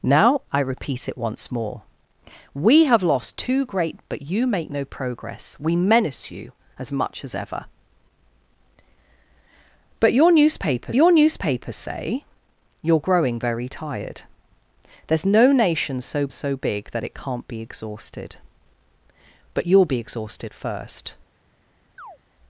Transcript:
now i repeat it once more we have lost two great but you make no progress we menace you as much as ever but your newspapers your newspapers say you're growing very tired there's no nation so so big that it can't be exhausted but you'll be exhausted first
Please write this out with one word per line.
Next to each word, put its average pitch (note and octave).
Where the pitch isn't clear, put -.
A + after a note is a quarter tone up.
now E3+
i C#3+
repeat C3
it -
once A2+
more A2
we B3
have A#3+
lost D3+
two C4
great F3
but -
you G3+
make F#3+
no C#3
progress A#2+
we E3
menace F#3+
you G#2
as C3+
much -
as -
ever -
but -
your D#4
newspapers C4
your D#4+
newspapers D4
say -
you're D#3+
growing D3
very A#2+
tired B2+
there's D#3+
no G#3+
nation E3+
so C#3+
so C#3
big G#2+
that A#2
it -
can't B2
be A2+
exhausted A2
but -
you'll F3+
be C3
exhausted A2
first -